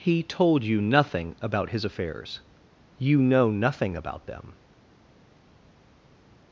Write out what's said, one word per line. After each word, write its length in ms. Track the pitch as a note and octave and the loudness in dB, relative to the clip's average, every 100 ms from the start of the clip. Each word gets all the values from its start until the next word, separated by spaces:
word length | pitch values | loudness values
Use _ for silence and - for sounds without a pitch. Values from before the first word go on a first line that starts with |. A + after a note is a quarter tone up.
"He 200 | F3+ E3+ | 0 0
told 400 | D#3+ - F3 D3+ | -2 0 4 4
you 180 | A2 A2 | 2 0
nothing 540 | G#2 C#3+ C#3+ F2 E2 - | 4 2 2 -4 -6 -8
about 280 | A2 G#2 F2 | -4 -2 -2
his 160 | A2+ | -4
affairs, 540 | G2+ - E2+ C#2+ - - - _ _ _ _ - | -6 -6 -6 -8 -14 -16 -18 _ _ _ _ -4
You 220 | C3 D3 | 2 4
know 320 | C3 C3 A#2 | 4 4 4
nothing 440 | G#2 A#2+ - G2+ | 2 -2 0 -4
about 340 | E2 C#2 C#2 - | -4 -8 -10 -12
them?" 280 | - - - _ _ _ _ _ _ _ _ _ _ _ _ _ _ _ _ _ _ _ | -16 -18 -20 _ _ _ _ _ _ _ _ _ _ _ _ _ _ _ _ _ _ _